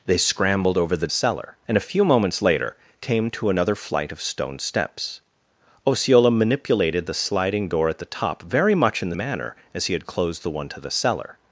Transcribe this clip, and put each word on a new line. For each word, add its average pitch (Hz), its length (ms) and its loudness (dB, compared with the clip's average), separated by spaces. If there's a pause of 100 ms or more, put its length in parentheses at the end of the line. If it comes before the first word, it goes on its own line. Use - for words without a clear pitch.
They 90 120 2
scrambled 95 600 2
over 87 200 0
the 80 120 -2
cellar - 580 -4
and 113 100 2
a 98 40 4
few 202 240 0
moments 113 380 2
later 71 340 2 (240)
came 113 300 -2
to - 180 -2
another 92 260 2
flight 76 360 -6
of 80 100 -12
stone 67 380 -6
steps. - 640 -6 (680)
Osceola 123 440 6
manipulated 110 760 2
the - 80 -6
sliding 98 560 -2
door 80 200 2
at 80 100 -4
the 85 60 -10
top - 380 -6
very 147 320 0
much 123 280 0
in 95 60 -2
the 85 80 -4
manner 92 380 -6 (200)
as - 120 -4
he 98 60 -2
had 82 140 -4
closed 85 360 -2
the 85 80 -4
one 76 200 -6
to - 100 -14
the 69 100 -10
cellar. - 480 -4 (140)